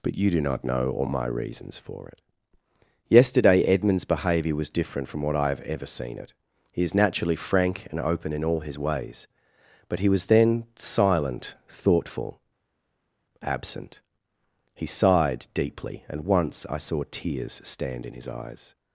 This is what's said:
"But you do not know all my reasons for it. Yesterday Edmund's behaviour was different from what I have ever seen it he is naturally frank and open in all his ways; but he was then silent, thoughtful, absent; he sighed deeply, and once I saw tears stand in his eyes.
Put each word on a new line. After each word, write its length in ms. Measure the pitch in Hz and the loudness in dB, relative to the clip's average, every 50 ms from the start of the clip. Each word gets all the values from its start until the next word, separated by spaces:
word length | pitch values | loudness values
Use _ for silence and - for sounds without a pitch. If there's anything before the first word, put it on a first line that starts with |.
| - | -4
"But 120 | 82 - | -4 -2
you 160 | - 101 101 | 0 0 2
do 100 | 85 82 | 2 2
not 240 | 71 71 65 60 - | 0 0 -2 -2 -2
know 240 | 64 64 64 64 65 | -2 -2 0 -2 -2
all 160 | 55 50 69 | -2 -2 -4
my 220 | 67 69 65 60 | -2 -2 -4 -4
reasons 500 | 60 58 58 57 55 57 - 50 50 50 | -4 -4 -4 -6 -6 -8 -12 -12 -12 -12
for 320 | - - - 50 50 50 50 | -12 -12 -14 -14 -14 -14 -16
it. 120 | 50 _ _ _ _ _ _ _ _ _ _ _ _ _ _ _ _ _ _ _ | -20 _ _ _ _ _ _ _ _ _ _ _ _ _ _ _ _ _ _ _
Yesterday 540 | 110 120 131 - - 127 101 101 92 92 - | 8 8 8 8 2 6 6 8 6 6 6
Edmund's 420 | - 92 92 95 104 95 90 - | 4 2 2 4 2 2 2 2
behaviour 500 | - 82 80 - 90 85 82 76 80 76 | 0 -2 0 2 0 0 2 2 0 -2
was 140 | 73 76 - | -2 -2 -2
different 380 | - 82 80 - - 71 67 | -2 -2 -2 -2 -4 -8 -8
from 140 | - - 76 | -6 -6 -4
what 140 | 73 76 76 | -2 -2 0
I 140 | 73 71 71 | 0 0 0
have 120 | 69 - | -2 -4
ever 240 | - - 78 - 67 | -6 -8 -8 -6 -4
seen 320 | - - - 60 60 57 | -6 -4 -4 -6 -8 -10
it 160 | 50 50 - _ _ _ _ _ _ _ _ | -12 -14 -16 _ _ _ _ _ _ _ _
he 120 | _ - 90 | _ -2 -2
is 120 | 82 - | 2 4
naturally 400 | 101 107 95 85 - - 85 82 | 2 2 2 0 -2 -2 -2 -2
frank 500 | 80 - - - 95 90 92 92 - - - | -2 -2 0 2 2 2 2 -2 -6 -12 -8
and 80 | - 80 | -8 -4
open 320 | 65 76 87 82 - 80 | -2 -2 -2 -2 -4 -6
in 140 | 76 76 78 | -6 -4 -2
all 160 | 80 82 80 | -2 -2 -2
his 180 | 76 76 69 71 | -4 -8 -8 -4
ways; 480 | 71 76 76 69 58 55 57 - - _ _ _ _ _ _ _ _ _ _ _ _ _ | -4 -2 -2 -2 -6 -8 -12 -14 -16 _ _ _ _ _ _ _ _ _ _ _ _ _
but 100 | - 95 | -6 0
he 80 | 101 | 2
was 200 | 101 95 92 - | 2 2 2 4
then 360 | - 110 113 113 117 117 117 117 _ _ | 6 6 6 6 6 2 0 -4 _ _
silent, 800 | - - - - - 104 98 92 80 73 67 62 55 - - - _ _ _ | -4 -2 0 2 4 4 4 4 2 0 -2 -6 -6 -10 -12 -14 _ _ _
thoughtful, 720 | - - - 101 87 82 - - - - 57 50 50 _ _ _ _ _ _ _ _ _ _ _ _ _ _ _ _ _ _ _ _ _ | -20 0 2 4 4 4 2 -2 -10 -8 -8 -10 -12 _ _ _ _ _ _ _ _ _ _ _ _ _ _ _ _ _ _ _ _ _
absent; 600 | - 71 69 64 - - - 50 50 - - - _ _ _ _ _ _ _ _ _ _ _ _ _ _ _ | -6 -6 -6 -4 -4 -6 -6 -6 -10 -14 -18 -20 _ _ _ _ _ _ _ _ _ _ _ _ _ _ _
he 120 | - 80 | -6 -2
sighed 600 | 76 - - 110 95 92 85 78 71 64 62 - _ _ | 0 2 4 6 6 6 4 4 0 -2 -6 -10 _ _
deeply, 500 | - 71 71 - - - 53 50 - _ - | -4 -4 -2 -6 -10 -12 -12 -12 -12 _ -10
and 160 | - 76 76 | -10 -8 -2
once 400 | 92 98 90 85 71 - - - | 0 0 0 0 0 -4 -6 -6
I 120 | - 65 | -4 -4
saw 260 | 76 - - 85 76 69 _ | -4 -2 -2 -2 -4 -4 _
tears 520 | - - - 87 71 65 58 55 - - - | -8 -6 -6 -6 -6 -4 -6 -8 -10 -8 -4
stand 420 | - - - 76 65 64 60 58 | -6 -4 -4 -4 -6 -6 -8 -10
in 60 | 60 | -12
his 160 | 57 60 60 | -14 -12 -12
eyes. 480 | 62 57 58 57 57 55 - - - - _ _ _ | -10 -10 -10 -10 -12 -12 -14 -16 -18 -20 _ _ _